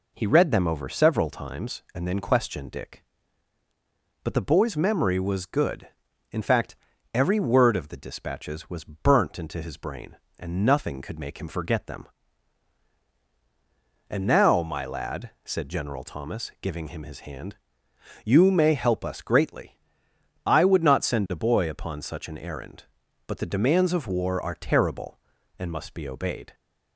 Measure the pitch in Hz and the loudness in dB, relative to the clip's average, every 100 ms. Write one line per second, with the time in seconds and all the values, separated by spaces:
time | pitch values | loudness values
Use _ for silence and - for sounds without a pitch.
0 | _ - 104 151 180 110 87 76 67 - | _ -4 4 4 6 4 2 0 -4 4
1 | 156 131 78 - 69 71 113 - _ - | 4 4 -2 -2 -8 -6 -8 -10 _ -6
2 | 87 98 - 123 - 76 67 65 - - | -2 -2 2 0 0 -10 -8 -10 -10 -18
3 | _ _ _ _ _ _ _ _ _ _ | _ _ _ _ _ _ _ _ _ _
4 | _ _ - 123 92 170 226 151 185 208 | _ _ -4 -4 2 4 4 0 0 2
5 | 104 92 95 98 90 139 117 53 - _ | 2 2 0 -2 -2 -2 0 -2 -14 _
6 | _ _ _ 113 - 123 - - _ _ | _ _ _ -8 0 0 0 -12 _ _
7 | _ 120 143 214 143 127 123 101 73 73 | _ 0 2 0 4 6 6 4 -4 -12
8 | - - 78 67 - 78 - 85 - 76 | -12 -10 -8 -8 -8 -10 -8 -10 -10 0
9 | - 135 87 - 80 85 80 73 78 67 | 4 4 4 -4 -8 -6 -8 -8 -10 -10
10 | 53 - _ - 85 87 107 139 - 69 | -14 -20 _ -12 -6 0 2 2 0 -8
11 | - 78 71 - 82 92 85 - - 53 | -10 -8 -8 -8 -8 -6 -2 -4 -4 -14
12 | - _ _ _ _ _ _ _ _ _ | -14 _ _ _ _ _ _ _ _ _
13 | _ _ _ _ _ _ _ _ _ _ | _ _ _ _ _ _ _ _ _ _
14 | _ 101 98 165 190 101 82 73 65 65 | _ -4 2 4 4 4 0 -4 -6 -6
15 | 60 78 120 _ - - 71 87 73 67 | -6 -8 -10 _ -8 -6 -4 -6 -6 -8
16 | - 76 73 110 - _ 98 82 78 78 | -8 -10 -8 -8 -10 _ -6 -6 -8 -8
17 | 73 69 - 67 85 - _ _ _ _ | -10 -12 -12 -10 -10 -12 _ _ _ _
18 | - - - 135 190 185 156 147 123 113 | -20 -12 6 6 8 6 2 2 0 0
19 | 78 - - 123 156 - - _ _ _ | -4 -10 2 2 2 -6 -16 _ _ _
20 | _ _ _ _ 101 135 185 190 160 139 | _ _ _ _ 2 4 6 4 4 4
21 | - 117 101 82 113 113 85 73 85 76 | 2 0 0 -2 2 2 2 -2 -6 -6
22 | - 80 - 73 85 73 50 - _ _ | -8 -10 -8 -10 -8 -8 -10 -16 _ _
23 | _ _ - 95 90 98 120 175 185 170 | _ _ -10 -6 -2 0 2 4 2 0
24 | 110 90 90 92 87 87 - 143 87 - | -2 -2 0 -2 -4 -8 0 2 2 -2
25 | 50 _ _ _ _ _ 90 78 - - | -10 _ _ _ _ _ -6 -6 -8 -8
26 | 71 65 92 58 - _ _ _ _ | -8 -6 -6 -6 -12 _ _ _ _